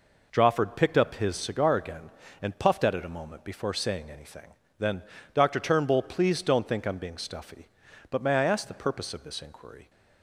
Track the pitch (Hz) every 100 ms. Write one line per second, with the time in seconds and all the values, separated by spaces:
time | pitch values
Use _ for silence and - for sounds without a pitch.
0 | _ _ _ - 117 120 101 - 160 143
1 | 123 - 104 85 - 104 156 120 90 80
2 | 80 - - - 104 - 196 180 113 92
3 | 85 85 78 85 - - 104 95 117 92
4 | 76 73 73 78 73 _ _ _ 104 92
5 | - - - - 139 131 - 160 139 131
6 | - - 185 170 - 131 107 110 101 95
7 | 90 87 - 82 - - - _ - -
8 | - 131 135 135 143 208 - - 139 -
9 | 101 78 - - 73 - 62 64 85 _
10 | _ _